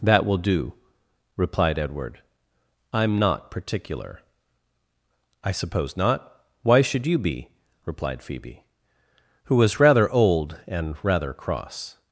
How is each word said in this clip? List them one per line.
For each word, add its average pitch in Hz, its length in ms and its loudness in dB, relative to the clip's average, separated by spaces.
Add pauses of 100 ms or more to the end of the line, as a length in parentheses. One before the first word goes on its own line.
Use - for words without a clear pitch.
"That 107 240 4
will 101 120 2
do," 87 360 0 (640)
replied 82 420 0
Edward; 71 400 -8 (720)
"I'm 110 280 0
not 98 320 0
particular." 64 680 -8 (1200)
"I 98 80 -2
suppose 85 440 -4
not. 110 360 -2 (320)
Why 120 180 6
should 131 240 -2
you 165 120 0
be?" 76 320 -4 (360)
replied 67 360 -6
Phoebe, 58 420 -12 (840)
who 135 100 0
was 117 240 2
rather 135 300 6
old 85 560 2
and 80 380 -6
rather 82 300 -2
cross. - 640 -8 (140)